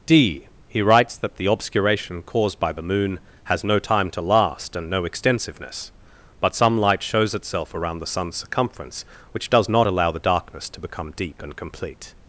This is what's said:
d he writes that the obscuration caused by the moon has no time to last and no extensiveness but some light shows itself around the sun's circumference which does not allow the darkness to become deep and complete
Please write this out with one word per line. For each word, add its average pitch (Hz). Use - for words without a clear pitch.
d 127
he 110
writes 113
that -
the 95
obscuration 101
caused 107
by 82
the 80
moon 95
has -
no 104
time 101
to -
last 92
and 82
no 90
extensiveness -
but -
some 113
light 101
shows 110
itself 87
around 85
the 80
sun's 87
circumference -
which -
does 113
not 113
allow 90
the 80
darkness 87
to -
become 78
deep 82
and 71
complete -